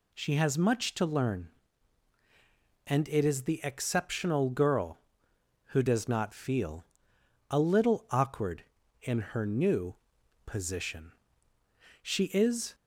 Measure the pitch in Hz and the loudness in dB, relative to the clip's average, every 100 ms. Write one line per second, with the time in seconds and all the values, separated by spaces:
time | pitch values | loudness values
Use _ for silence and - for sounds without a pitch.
0 | _ - - 147 156 139 190 247 - - | _ -8 -2 2 2 2 2 2 -4 -2
1 | 170 151 120 92 85 _ _ _ _ _ | 0 2 0 0 -8 _ _ _ _ _
2 | _ _ _ _ _ _ _ _ - 143 | _ _ _ _ _ _ _ _ 0 0
3 | 151 151 147 139 131 160 143 - - 185 | 2 2 2 0 -2 -4 -6 -6 -2 -2
4 | - - 180 147 131 127 147 131 85 - | -2 -4 0 2 0 2 2 2 -2 -10
5 | _ _ _ _ _ _ _ 135 127 113 | _ _ _ _ _ _ _ 0 2 0
6 | 117 113 104 - - 131 85 80 _ _ | 0 -2 -2 -8 -4 -2 -2 -8 _ _
7 | _ _ _ _ _ 143 160 202 233 220 | _ _ _ _ _ 0 4 4 4 0
8 | - 123 135 - 101 80 - _ _ _ | 0 0 0 -2 -6 -6 -14 _ _ _
9 | - 117 107 117 104 107 190 131 90 - | -4 -2 -2 -4 -2 0 0 0 -4 -12
10 | _ _ _ _ - 110 87 90 - - | _ _ _ _ -10 -8 -6 -6 -8 -10
11 | 82 _ _ _ _ _ _ _ - - | -18 _ _ _ _ _ _ _ -20 -18
12 | - - 190 190 233 233 - - | -6 -2 0 4 2 2 -8 -12